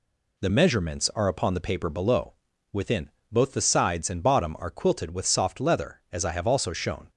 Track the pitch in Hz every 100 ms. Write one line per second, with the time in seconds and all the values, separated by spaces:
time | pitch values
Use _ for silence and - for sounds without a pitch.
0 | _ _ _ _ 101 107 175 117 82 71
1 | - - 98 87 110 87 - 90 87 78
2 | 98 113 - _ _ _ _ 101 - 107
3 | 71 _ _ 110 135 110 - 156 107 87
4 | - 87 110 135 80 78 87 - 95 87
5 | 82 87 - - 92 - 139 156 69 -
6 | _ 90 90 85 101 135 - 82 113 73
7 | 73